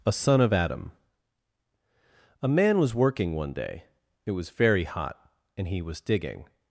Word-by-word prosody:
A - - +2
Son 135 -2 +4
of 120 -3 +4
Adam 85 -5 -1 1.5
A - - -1
man 190 +8 +4
was 135 -8 +2
working 120 -9 +1
one 75 -3 -5
day. - - -8 0.4
It 105 - -4
was 90 -3 -5
very 110 -7 +3
hot, - - -8 0.3
and 95 - -6
he 90 -1 -5
was 80 -1 -10
digging. 105 +2 -3
105 Hz, 160 wpm, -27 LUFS, 85-130 Hz, 1.5 s, Son